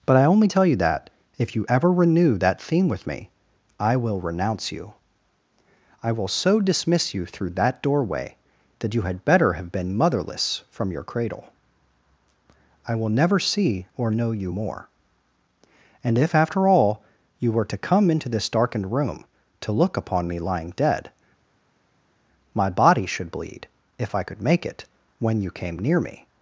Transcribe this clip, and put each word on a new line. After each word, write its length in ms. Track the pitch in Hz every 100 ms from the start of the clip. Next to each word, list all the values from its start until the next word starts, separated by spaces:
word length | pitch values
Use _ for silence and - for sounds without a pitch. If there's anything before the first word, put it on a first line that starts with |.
But 120 | - 131
I 80 |
only 220 | 143 208
tell 220 | 214 190 190
you 100 | 107
that 340 | 85 78 - _ _ -
if 180 | 120
you 120 | 117 101
ever 240 | 127 175
renew 460 | 180 170 165 170 101
that 240 | 92 92
theme 260 | - 165 185
with 180 | 92 -
me, 240 | 71 - _ _ _ _ _
I 160 | 104 127
will 260 | 117 98
renounce 500 | 85 85 98 101 -
you; 220 | 76 95 - _ _ _ _ _ _ _ _ _ _
I 80 | 117
will 160 | 113 95
so 320 | - 185 214
dismiss 540 | 190 - - 170 -
you 120 | 98 87
through 260 | - 92
that 300 | 90 117 -
doorway, 540 | 143 143 110 73 64 _ _ _ _ _
that 140 | 110
you 80 | 113
had 240 | 92 90 -
better 280 | 180 127
have 180 | 82 87
been 240 | 95 90 101
motherless 680 | 165 117 80 - - - _
from 220 | - 98
your 120 | 80
cradle. 440 | - 120 113 92 - _ _ _ _ _ _ _ _ _ _ _ _ _ -
I 100 | 113
will 140 | 110
never 300 | 110 170 190
see 460 | - - 180 95 92 -
or 140 | 117
know 220 | 110 117
you 200 | 110 92
more. 400 | 90 107 - - _ _ _ _ _ _ _ _ _ _ _
And 140 | 120 117
if, 180 | 160
after 320 | 156 160 190 190
all, 360 | 185 104 107 _ _ _ _
you 120 | 120
were 140 | 113
to 120 | 104 104
come 320 | - 190 196
into 200 | 156 127
this 200 | 110 -
darkened 420 | 113 120 113 95
room 340 | 123 135 76 - _ _ _
to 100 | -
look 240 | 107 180
upon 320 | - - 92 87
me 120 | 87
lying 320 | 87 87 82
dead, 360 | - 147 92 - _ _ _ _ _ _ _ _ _ _ _ _ _ _
my 160 | 110 95
body 360 | 95 139 160 92
should 240 | - 85
bleed, 380 | 80 - - - _ _ -
if 180 | 110 101
I 80 |
could 180 | 92 98
make 240 | 107 175 -
it, 200 | - - _ _ _
when 200 | 113 110
you 120 | 95
came 260 | - 90 82
near 220 | 113 170
me. 280 | 147 - _ _